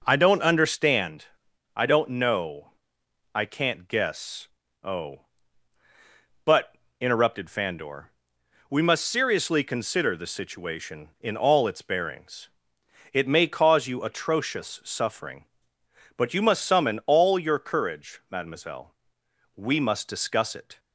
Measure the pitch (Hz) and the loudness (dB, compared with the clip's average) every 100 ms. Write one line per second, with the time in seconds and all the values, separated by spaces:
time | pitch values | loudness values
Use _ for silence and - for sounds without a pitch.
0 | - 139 180 196 165 165 156 - 151 120 | 2 6 6 6 4 4 2 2 2 2
1 | 87 78 - _ _ _ _ 107 123 151 | 0 -8 -20 _ _ _ _ -4 2 2
2 | 131 123 123 104 82 73 - _ _ _ | 2 -2 0 0 -4 -10 -18 _ _ _
3 | _ _ _ 107 104 - 135 110 90 113 | _ _ _ -6 -4 -4 -4 -4 -4 -2
4 | 85 - - - - _ _ _ 95 92 | -2 -4 -14 -16 -18 _ _ _ -6 -6
5 | 76 67 _ _ _ _ _ _ _ _ | -6 -12 _ _ _ _ _ _ _ _
6 | _ _ _ _ - 156 - _ _ _ | _ _ _ _ 4 4 4 _ _ _
7 | 123 113 117 - 85 - 98 85 76 71 | 0 4 2 0 -8 -4 -4 -4 -10 -12
8 | 73 _ _ _ _ _ _ 139 170 165 | -18 _ _ _ _ _ _ 0 2 2
9 | - 240 262 196 - 160 135 123 110 185 | 0 -2 0 0 2 0 0 -6 -2 -2
10 | 135 85 85 - 92 - 87 80 - 78 | -2 -2 -8 -10 -10 -8 -8 -8 -10 -16
11 | 76 _ - 107 135 147 120 - - 92 | -18 _ -8 -2 2 4 2 -4 -6 -4
12 | 82 65 73 - - _ _ _ _ _ | -4 -8 -18 -20 -20 _ _ _ _ _
13 | - 135 131 156 170 - 160 156 127 123 | -4 -2 2 2 2 4 4 4 0 -6
14 | 107 - - 160 - 95 - - - - | -8 -6 -2 -2 -2 -10 -12 -16 -12 -4
15 | 113 - 71 67 _ _ _ _ _ _ | -4 -4 -16 -16 _ _ _ _ _ _
16 | _ - 120 185 220 185 - 185 131 107 | _ -4 -2 2 2 2 2 2 2 -2
17 | - 151 185 190 156 147 - 160 98 76 | 2 4 6 2 0 -4 -2 -2 -2 -6
18 | 73 - _ 92 82 82 82 67 - _ | -14 -20 _ -10 -8 -12 -12 -14 -14 _
19 | _ _ _ _ _ - 107 156 123 104 | _ _ _ _ _ -10 -2 0 0 -2
20 | - 98 - 113 110 - _ - _ | -4 -8 -2 -2 -2 -6 _ -20 _